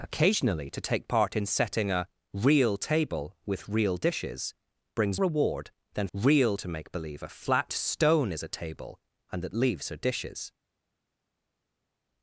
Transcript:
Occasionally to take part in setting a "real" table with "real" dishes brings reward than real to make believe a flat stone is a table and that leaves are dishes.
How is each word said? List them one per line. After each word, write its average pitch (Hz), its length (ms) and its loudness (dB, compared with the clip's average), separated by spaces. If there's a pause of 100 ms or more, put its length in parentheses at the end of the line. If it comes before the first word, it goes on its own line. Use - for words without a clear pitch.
Occasionally 104 680 2
to - 100 -8
take - 260 -2
part 110 280 2
in 104 100 0
setting 107 460 0
a 90 160 0 (260)
"real" 120 420 4
table 95 600 -2 (100)
with 98 240 -4
"real" 101 280 2
dishes 82 560 -4 (420)
brings 101 260 2
reward 147 540 2 (240)
than 101 180 0
real 117 440 4
to - 100 -8
make 80 240 -6
believe 78 320 -6
a 78 60 -10
flat - 420 -2
stone 151 640 2
is 76 100 -6
a 80 60 -10
table 73 500 -10 (320)
and 90 120 -2
that 87 100 -6
leaves 113 380 0
are 78 60 -8
dishes. - 540 -4 (1700)